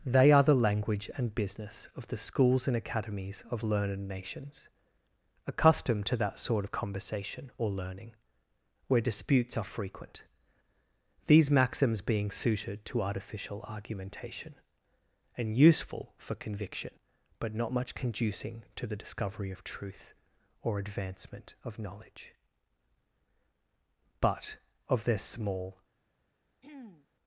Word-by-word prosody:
They 130 Hz, +2 st, +8 dB
are 140 Hz, -1 st, +10 dB
the 145 Hz, +1 st, +6 dB
language 105 Hz, -2 st, +1 dB
and 120 Hz, -5 st, -3 dB
business 105 Hz, 0 st, -5 dB
of -, -, -10 dB
the -, -, -5 dB
schools 130 Hz, 0 st, +3 dB
and 130 Hz, -, +2 dB
academies 105 Hz, -3 st, -5 dB
of 120 Hz, -2 st, -4 dB
learned 100 Hz, -2 st, -1 dB
nations 100 Hz, +9 st, -8 dB, 0.8 s
accustomed 120 Hz, -10 st, +4 dB
to 125 Hz, +2 st, +2 dB
that 115 Hz, -, -2 dB
sort 110 Hz, -5 st, +1 dB
of 100 Hz, -, -8 dB
conversation 100 Hz, +5 st, -3 dB
or 110 Hz, -3 st, -1 dB
learning, 95 Hz, +4 st, -8 dB, 0.7 s
where 125 Hz, -3 st, +4 dB
disputes 120 Hz, +3 st, +3 dB
are 115 Hz, -, 0 dB
frequent; 95 Hz, 0 st, -8 dB, 1.0 s
these 150 Hz, -1 st, +8 dB
maxims 130 Hz, -5 st, +4 dB
being 105 Hz, -1 st, 0 dB
suited 105 Hz, -1 st, -1 dB
to 120 Hz, -, -2 dB
artificial 100 Hz, +1 st, -5 dB
argumentation 105 Hz, -2 st, -7 dB, 0.8 s
and 110 Hz, -2 st, -3 dB
useful 155 Hz, +4 st, +6 dB
for -, -, -7 dB
conviction, 105 Hz, -2 st, -6 dB, 0.5 s
but 110 Hz, -1 st, -5 dB
not 115 Hz, +2 st, -2 dB
much 125 Hz, 0 st, -2 dB
conducing 115 Hz, -2 st, -2 dB
to -, -, -6 dB
the 105 Hz, -1 st, -5 dB
discovery 100 Hz, -1 st, -4 dB
of 95 Hz, +1 st, -12 dB
truth 100 Hz, -1 st, -7 dB, 0.5 s
or 110 Hz, -3 st, -2 dB
advancement 100 Hz, -2 st, -6 dB
of 115 Hz, -1 st, -9 dB
knowledge. 105 Hz, 0 st, -12 dB, 1.9 s
But -, -, 0 dB, 0.3 s
of 120 Hz, -4 st, +1 dB
their 115 Hz, -5 st, +2 dB
small 95 Hz, -4 st, +1 dB
110 Hz, 120 wpm, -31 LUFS, 100-120 Hz, 1.9 s, are